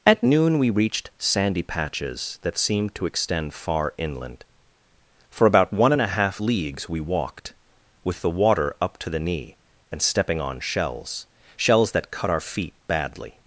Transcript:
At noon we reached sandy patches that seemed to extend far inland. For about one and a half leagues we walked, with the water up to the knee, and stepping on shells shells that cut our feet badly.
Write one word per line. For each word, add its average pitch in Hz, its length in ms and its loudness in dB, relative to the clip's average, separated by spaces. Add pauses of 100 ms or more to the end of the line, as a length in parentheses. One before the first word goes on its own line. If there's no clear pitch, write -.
At - 200 4
noon 156 340 4
we 127 140 2
reached 104 480 -2
sandy 98 420 0
patches - 800 -6
that - 160 -4
seemed 104 380 -2
to 95 100 -4
extend 80 480 -4
far 78 460 -2
inland. 64 460 -8 (840)
For - 160 4
about 98 260 6
one 113 220 4
and 143 80 2
a 95 160 -2
half 101 240 0
leagues 90 500 -2
we 82 120 -2
walked, 78 540 -4 (500)
with - 180 -2
the 90 80 2
water 87 500 2
up - 180 -2
to - 120 -8
the 80 100 -2
knee, 78 360 -4 (340)
and 78 100 -8
stepping 85 400 0
on 67 200 -6
shells - 680 -6 (300)
shells 113 340 4
that - 220 -2
cut - 180 -4
our 80 100 2
feet - 340 -8 (120)
badly. 67 480 -4 (120)